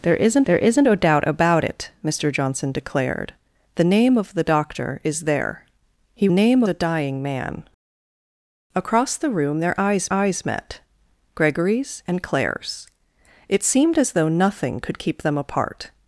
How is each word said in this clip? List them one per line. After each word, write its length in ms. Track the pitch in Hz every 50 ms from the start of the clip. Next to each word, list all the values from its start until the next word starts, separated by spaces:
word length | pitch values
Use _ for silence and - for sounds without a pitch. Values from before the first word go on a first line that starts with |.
| -
"There 120 | 170 170
isn't 320 | - - 226 208 277 269
there 120 | - 175
isn't 320 | - - 214 233 285 285
a 80 | 247 208
doubt 320 | 180 - 165 151 143 -
about 360 | 156 156 156 170 170 170 160 -
it," 280 | - - - - - _ _
Mister 300 | - 156 147 - - 147
Johnson 400 | 135 - 139 135 135 - - 139
declared. 640 | 135 147 - - - 143 127 131 - - - - - _ _ _ _ _ _ _ _
"The 80 | - 165
name 340 | 175 196 214 240 262 254
of 160 | 233 190 - -
the 100 | 175 160
doctor 560 | - 160 151 151 - - - 127 - 131 - _
is 180 | 156 147 156
there. 440 | 170 156 147 135 - 53 - - _ _ _ _ _ _ _ _ _ _ _
He 120 | - 202 196
name 340 | 175 190 208 233 254 254 233
a 60 | 196 170
dying 480 | - 175 165 165 160 143 139 135 135
man." 440 | 135 143 139 127 - - - - 156 _ _ _ _ _ _ _ _ _ _ _ _ _ _ _ _ _ _ _ _ _ _
Across 440 | 226 - - 226 233 262 - -
the 120 | - - 302
room 300 | 226 170 143 143 147 160
their 180 | 165 175 -
eyes 360 | - 196 202 208 190 - -
eyes 360 | 196 196 202 202 180 - -
met 340 | 143 110 - _ _ - - _ _ _ _ _ _ _ _ _ _ _
Gregory's 680 | - 160 151 139 170 170 190 220 247 277 - - - _
and 160 | - 175 180
Claire's. 640 | - - - 139 117 67 - - - - - - - - _ _ _ _ _ _ _ _ _ _ _ -
It 160 | 196 196 -
seemed 340 | - - 254 294 330 330 320
as 140 | 254 -
though 160 | - 180 156 160
nothing 520 | 160 170 185 196 - - - 127 113 -
could 200 | - - 120 -
keep 240 | - 165 151 - -
them 120 | 156 147
apart. 540 | 147 143 - - 143 - - - _ - - _ _ _